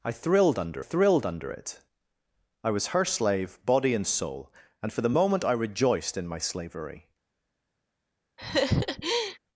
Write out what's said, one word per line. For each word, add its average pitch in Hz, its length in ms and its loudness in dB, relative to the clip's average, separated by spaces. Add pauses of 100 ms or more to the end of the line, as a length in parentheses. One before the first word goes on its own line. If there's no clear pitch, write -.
I 123 80 -2
thrilled 175 460 4
under 82 260 -4
thrilled 175 460 2
under 82 260 -4
it. - 320 -12 (800)
I 113 100 0
was 104 160 0
her 185 180 2
slave, 98 600 0
body 127 300 4
and 101 100 -2
soul, 69 460 -4 (320)
and 107 80 -4
for - 100 -2
the 120 160 2
moment 190 280 2
I 123 80 2
rejoiced 113 680 0
in 87 80 -6
my 85 140 -6
slavery. 80 720 -8 (2500)